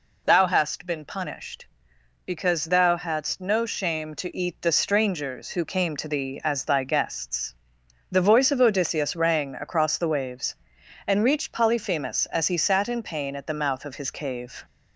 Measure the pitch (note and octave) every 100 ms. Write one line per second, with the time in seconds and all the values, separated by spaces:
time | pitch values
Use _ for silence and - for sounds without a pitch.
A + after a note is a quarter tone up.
0 | _ _ - F3 F3+ F3+ D3+ - F3+ D#3+
1 | D3 G3 E3+ - - - - _ _ _
2 | _ _ - F3+ F#3 E3+ E3 F3+ F3+ E3+
3 | E3+ D#3 - - F#3 A3 A#3 - F3+ D#3+
4 | D#3 D#3 F3+ - F3+ - E3+ - - G3+
5 | A3 E3 C#3 B2+ - F3+ E3 F#3 F3 D3
6 | D3+ D3 C3+ C3+ D3+ C#3+ - C#3 C3+ D3
7 | B2+ - - - - _ _ _ _ _
8 | _ F#3 F3+ A#3 C4+ C4 A#3+ F#3 F3 D#3
9 | D3 E3+ E3 D#3+ C#3 C3+ - E3 D#3 -
10 | E3 D3 C3 B2 - - _ _ - -
11 | - G3+ A3+ D4 - - A3+ A#3 - D#3+
12 | C3+ - - E3 - F#3 - G3 G#3 A#3+
13 | - D#3 C#3 C#3 - D3+ D3 D#3+ D3 -
14 | C3+ - C#3+ B2 B2 - - _ _